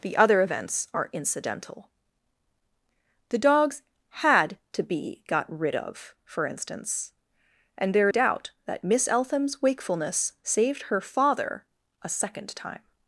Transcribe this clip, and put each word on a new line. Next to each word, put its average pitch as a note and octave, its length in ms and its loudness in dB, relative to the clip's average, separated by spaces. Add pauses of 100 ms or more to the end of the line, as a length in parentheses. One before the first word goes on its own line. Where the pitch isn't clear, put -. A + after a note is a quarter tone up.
The F#3 160 -4
other G#3 240 8
events C3+ 520 -2
are E3 200 -4
incidental. - 760 -6 (1400)
The A#3+ 80 0
dogs C#4+ 460 4 (320)
HAD G3+ 420 4 (160)
to - 100 -2
be - 440 -6
got D#3 220 -2
rid D#3 260 -2
of, - 500 -8
for D#3 220 -4
instance; - 680 -8 (640)
and F#3+ 160 0
there G3+ 160 6
doubt G3 440 0 (160)
that - 180 -6
Miss A3 240 2
Eltham's C#4 520 0
wakefulness F3+ 680 0 (120)
saved C4 400 0
her G3 180 -2
father - 640 -2 (360)
a E3+ 80 -10
second - 460 -6
time." - 240 -10 (300)